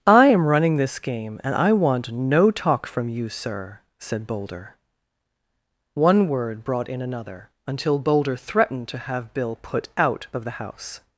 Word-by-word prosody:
"I 235 +6 +11
am 205 - +6
running 155 +1 +4
this 135 -1 -1
game, 110 -4 -7
and 135 +1 -2
I 190 +9 +4
want 130 - +1
no 140 - +4
talk 155 - 0
from 120 -1 -5
you, 115 0 -5
sir," 105 -3 -8 0.2
said 110 -1 -6
Boulder. 100 -6 -9 1.2
One 180 +6 +5
word 115 -5 -4
brought 125 -1 -3
in 130 0 -7
another, 115 -6 -9 0.2
until 140 +2 -1
Boulder 145 -2 +1
threatened 130 - 0
to - - -7
have 125 -2 -7
Bill 115 -4 -4
put - - -5
out - - +1
of - - -6
the - - -6
house. - - -10
130 Hz, 165 wpm, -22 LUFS, 115-150 Hz, 1.2 s, I